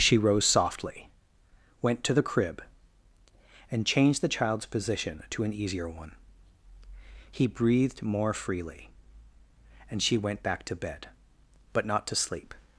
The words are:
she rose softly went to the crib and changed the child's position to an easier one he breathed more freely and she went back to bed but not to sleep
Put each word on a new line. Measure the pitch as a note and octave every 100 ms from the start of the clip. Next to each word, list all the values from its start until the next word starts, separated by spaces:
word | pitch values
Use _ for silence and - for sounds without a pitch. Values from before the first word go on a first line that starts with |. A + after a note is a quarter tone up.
she | - A#2
rose | G#2+ G#2 -
softly | - E2+ - - - - _ _ _ _ - _ _
went | A#2+ A#2+
to | -
the | C3+
crib | - - F2+ D2 - - _ _ _ _ _ _ _ - -
and | A#2
changed | G#2+ - C#3 C#3
the | D#3+
child's | - A2+ A2
position | - A2+ G#2 G2+ F#2 D#2+ -
to | -
an | G#2+
easier | G#2 G2+ F#2 E2+
one | E2 D#2+ - - - - _ - - - - - - -
he | -
breathed | B2+ - A#2 B2 C3 -
more | A2 G#2 G#2+
freely | G#2+ - F2+ E2 C#2 - - - - - - - _ - - -
and | G#2+
she | - A#2
went | G2+ G#2
back | G2+ F#2 -
to | F2
bed | E2+ D2 - - _ _ _ - _
but | A#2 G#2+
not | G#2 -
to | G#2+
sleep | - E2+ - - -